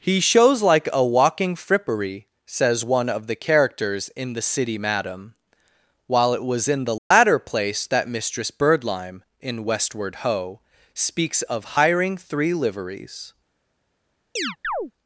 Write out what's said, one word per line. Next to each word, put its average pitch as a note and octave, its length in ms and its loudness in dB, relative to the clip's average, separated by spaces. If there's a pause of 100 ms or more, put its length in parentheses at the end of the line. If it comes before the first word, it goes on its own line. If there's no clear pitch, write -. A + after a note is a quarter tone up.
"He F#3+ 160 2
shows A#3 440 6
like E3 280 4
a C3 140 2
walking D#3 500 2
frippery," G#2+ 680 -2 (220)
says A#2+ 360 0
one B2 280 0
of A2 180 -4
the A2+ 80 -4
characters A#2 800 0
in B2+ 180 -8
"The A#2 80 -6
City A#2 380 -4
Madam"; G2+ 560 -4 (720)
while B2 260 2
it A#2 120 -4
was B2 240 -2
in C#3 160 0
the A#2 100 -2
latter G3 460 4
place G#2 440 -4
that B2 240 -2
Mistress A#2 440 -6
Birdlime G2+ 720 -2 (160)
in A#2 240 -8
"Westward G#2 580 -4
Ho" G2 400 -4 (320)
speaks - 480 -4
of - 380 -4
"hiring F3 400 2
three D3+ 360 -2
liveries." G2+ 840 -6 (1700)